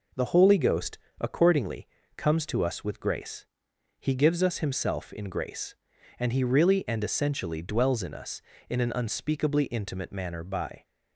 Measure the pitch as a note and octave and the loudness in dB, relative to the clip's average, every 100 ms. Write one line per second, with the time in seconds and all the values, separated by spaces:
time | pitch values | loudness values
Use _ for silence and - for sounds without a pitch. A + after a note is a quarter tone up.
0 | _ - B2 F3 G3 G3 B2 E2+ - - | _ -4 2 6 8 6 4 2 -2 -12
1 | _ - A2+ - E3+ D#3 G2 C2 - _ | _ -6 -6 4 4 4 0 -6 -12 _
2 | _ - D3+ D#3+ - A#2+ E2+ - G#2 - | _ -2 0 0 0 0 0 -2 -6 -2
3 | G2 C2+ - - _ _ _ _ _ _ | -2 -2 -6 -16 _ _ _ _ _ _
4 | - C3 D3 E3+ F#3 - D3+ - G2+ D2+ | -4 4 2 4 0 0 -4 -2 -2 -4
5 | - - G2+ E2+ - - - - _ _ | -6 -8 -6 -4 -6 -8 -12 -14 _ _
6 | - _ A#2+ B2+ B2 C3 F3 G3 - A2+ | -20 _ -2 0 4 4 4 2 0 -2
7 | G#2 - D3 C#3+ F2+ D#2+ F2 G#2+ C3 A#2+ | -2 0 -2 -2 -4 -6 -2 2 2 0
8 | F2 - - - _ - _ B2 A#2+ B2+ | -4 -8 -12 -14 _ -20 _ -2 0 -2
9 | A#2 - - D#3 D3 D3 C#3+ A#2 G2+ F#2 | -4 -4 -4 -2 0 0 0 -4 -4 -6
10 | F#2 G2 F2+ E2+ F2 F#2+ E2 - _ _ | -6 -6 -6 -6 -6 -4 -6 -10 _ _
11 | _ | _